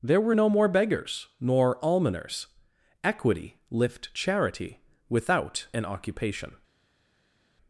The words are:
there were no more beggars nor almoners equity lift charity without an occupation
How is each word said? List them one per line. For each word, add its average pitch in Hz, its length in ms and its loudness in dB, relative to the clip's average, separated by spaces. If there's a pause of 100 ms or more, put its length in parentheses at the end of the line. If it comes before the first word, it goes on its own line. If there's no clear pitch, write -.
there 156 180 4
were 226 120 2
no 214 180 4
more 208 200 4
beggars 185 580 0 (140)
nor 127 400 2
almoners 151 680 0 (560)
equity 131 560 -2 (100)
lift - 460 -2
charity 131 680 -4 (300)
without 117 640 -2
an 113 120 -2
occupation 98 720 -8 (1120)